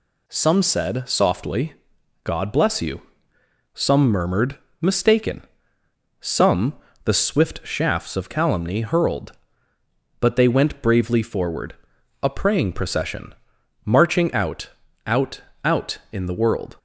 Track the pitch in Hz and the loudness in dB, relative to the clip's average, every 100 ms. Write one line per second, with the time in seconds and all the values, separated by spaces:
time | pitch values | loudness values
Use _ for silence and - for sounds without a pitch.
0 | _ _ _ - 156 190 185 - 82 120 | _ _ _ -2 2 2 2 -2 -2 -6
1 | 127 - 95 - - 92 156 - _ _ | -6 0 0 0 -4 -4 -4 -10 _ _
2 | _ _ - 85 98 131 208 - 80 - | _ _ -6 -4 0 0 0 0 -6 -6
3 | - _ _ _ _ _ _ - - 143 | -14 _ _ _ _ _ _ -6 2 4
4 | 135 98 87 92 127 - _ _ 175 - | 4 2 0 0 0 -4 _ _ -2 2
5 | - 220 - - - _ _ _ _ _ | 2 2 0 -8 -16 _ _ _ _ _
6 | _ _ - - 185 92 120 - _ _ | _ _ -8 2 2 2 -2 -4 _ _
7 | - 104 - 143 160 - - - 156 85 | -2 0 0 0 0 -2 -12 -4 -2 -2
8 | - 95 90 - 160 92 85 101 110 165 | -4 -8 -6 -2 0 0 -2 -4 0 0
9 | 135 76 - - _ _ _ _ _ _ | 0 -2 -8 -20 _ _ _ _ _ _
10 | _ _ 120 120 127 127 147 - 117 117 | _ _ 0 4 4 4 0 0 2 2
11 | 113 117 110 98 87 78 55 - _ _ | 4 0 0 -4 -4 -4 -10 -14 _ _
12 | _ _ 139 - 202 208 101 87 92 82 | _ _ -4 0 0 0 -2 -2 -4 -4
13 | 80 - - - _ _ _ _ - 123 | -4 -8 -14 -20 _ _ _ _ 2 4
14 | 165 - 170 117 87 76 - _ _ _ | 4 2 0 0 -2 -4 -14 _ _ _
15 | - 120 135 - - _ 151 160 - - | -2 0 0 -6 -20 _ -2 -2 -4 -14
16 | _ 101 90 90 113 98 - - | _ -6 -4 0 2 0 -4 -14